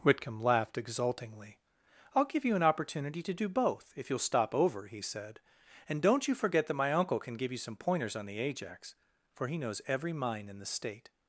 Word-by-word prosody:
Whitcomb 120 Hz, -6 st, +4 dB
laughed 115 Hz, -2 st, +4 dB
exultingly. 115 Hz, -3 st, -4 dB, 0.5 s
"I'll 270 Hz, +1 st, +6 dB
give 295 Hz, +1 st, -2 dB
you 235 Hz, -5 st, +3 dB
an 185 Hz, -, +3 dB
opportunity 155 Hz, 0 st, +2 dB
to 190 Hz, +3 st, -3 dB
do 210 Hz, +4 st, -1 dB
both 250 Hz, +7 st, 0 dB
if -, -, -9 dB
you'll -, -, +1 dB
stop -, -, +2 dB
over," 105 Hz, -, +2 dB
he 105 Hz, -2 st, -12 dB
said; 105 Hz, +2 st, -7 dB, 0.5 s
"and 155 Hz, -1 st, -2 dB
don't 265 Hz, +9 st, +6 dB
you 270 Hz, -, +4 dB
forget 175 Hz, -10 st, +2 dB
that 160 Hz, -, 0 dB
my 140 Hz, 0 st, +2 dB
uncle 180 Hz, +4 st, +3 dB
can 120 Hz, -, -9 dB
give 130 Hz, +2 st, -3 dB
you 125 Hz, -, -5 dB
some 115 Hz, -1 st, -7 dB
pointers 160 Hz, -, -1 dB
on 105 Hz, -2 st, -6 dB
the 100 Hz, +1 st, -9 dB
Ajax, 135 Hz, +3 st, -5 dB, 0.4 s
for -, -, -3 dB
he 170 Hz, -, -3 dB
knows 110 Hz, -8 st, -4 dB
every 160 Hz, +6 st, -1 dB
mine 115 Hz, -8 st, -3 dB
in 100 Hz, 0 st, -13 dB
the 100 Hz, -, -14 dB
State." -, -, -5 dB
135 Hz, 215 wpm, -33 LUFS, 110-170 Hz, 0.5 s, I'll